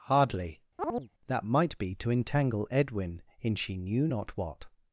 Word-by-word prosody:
Hardly; 95 - +3 0.7
that - - -1
might 145 +7 +3
be 95 -2 -3
to 120 - -2
entangle 120 -3 +2
Edwin 100 - +1 0.2
in 115 -2 +1
she 95 -1 -1
knew 110 +11 +1
not 105 -11 -2
what. - - -6
110 Hz, 145 wpm, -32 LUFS, 95-135 Hz, 0.7 s, Hardly